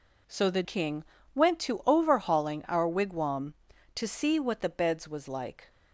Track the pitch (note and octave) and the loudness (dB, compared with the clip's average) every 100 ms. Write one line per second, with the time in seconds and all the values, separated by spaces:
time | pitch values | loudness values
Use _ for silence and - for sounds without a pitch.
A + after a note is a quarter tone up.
0 | _ _ _ - G3 F#3 F3+ - D#3 D3+ | _ _ _ -2 0 0 -2 -2 -2 -4
1 | - _ - C4 E4 E4 - A3 - D#4 | -10 _ -10 2 4 4 -4 0 4 4
2 | D#4+ B3+ - D#3+ D3+ D3+ - E3+ E3+ F3 | 4 2 4 2 2 -6 -2 0 0 0
3 | G3+ E3+ D3 C#3 C#3 - _ - _ - | -2 -2 -2 -2 -6 -12 _ -20 _ -8
4 | A3 - D4 D#4 B3+ G#3+ F3 - E3+ D#3+ | -6 -2 0 0 0 -2 -4 0 0 0
5 | D#3 D3+ C#3+ C3 B2 - - _ _ | -6 -12 -8 -6 -8 -10 -20 _ _